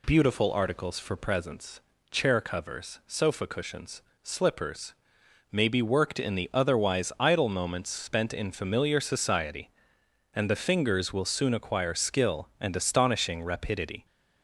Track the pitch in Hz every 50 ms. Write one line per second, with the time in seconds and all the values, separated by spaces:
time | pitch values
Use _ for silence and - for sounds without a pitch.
0 | - - 147 160 143 131 - - - - - 101 95 90 87 - 98 90 - -
1 | - - 104 - - - 101 92 - 78 - - - - - - _ _ _ _
2 | _ _ - - - 139 127 110 - - - 90 76 - 65 64 - - - -
3 | _ _ - - 156 160 - - 95 - - - - - - 76 82 - - -
4 | _ _ _ _ _ - - - 185 165 - - - 76 - - - - - _
5 | _ _ _ _ _ _ _ _ _ _ - 101 110 113 117 127 117 107 123 147
6 | 151 - - - 127 - 98 92 87 - - 131 135 143 131 113 104 98 92 92
7 | 90 - - - 123 151 170 165 139 110 98 92 90 87 87 90 92 - - -
8 | - - - 110 113 107 - - 107 95 - - 104 95 107 120 143 151 147 143
9 | - - 139 - - - 101 87 80 76 73 69 - _ _ _ _ _ _ _
10 | _ _ _ _ _ _ _ 110 104 101 107 - - - 185 180 147 117 95 92
11 | 90 - - 95 92 - - - 143 131 120 107 - - 107 95 90 85 82 -
12 | - - - 139 127 107 80 73 - - _ _ - 101 90 113 - - - 131
13 | 127 127 117 - - - 85 82 82 87 87 - - - 107 95 82 - - -
14 | _ _ _ _ _ _ _ _